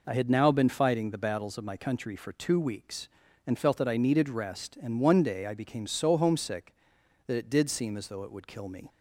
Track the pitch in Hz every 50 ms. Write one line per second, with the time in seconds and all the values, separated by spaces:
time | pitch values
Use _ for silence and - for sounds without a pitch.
0 | _ 135 120 127 123 120 127 131 143 151 143 139 131 123 - - 139 127 123 113
1 | 110 107 101 101 107 107 107 107 104 104 - - 107 104 98 - - 139 127 -
2 | - 113 98 - - 101 - - - - 175 175 160 131 104 - _ - - -
3 | - _ _ _ _ _ _ _ _ - 120 - - 147 131 - 135 123 117 117
4 | 123 131 147 160 151 143 123 113 104 95 90 - - - - 294 151 120 113 117
5 | 131 156 180 190 160 117 95 92 95 104 107 107 110 - - 117 104 95 - -
6 | - 156 170 156 170 170 165 147 - - 101 87 _ - _ _ _ _ _ _
7 | _ _ _ _ _ - 123 120 107 113 131 147 151 147 - - 123 110 104 104
8 | 98 - 104 98 98 - 98 98 90 - - 113 101 92 92 92 95 - _ _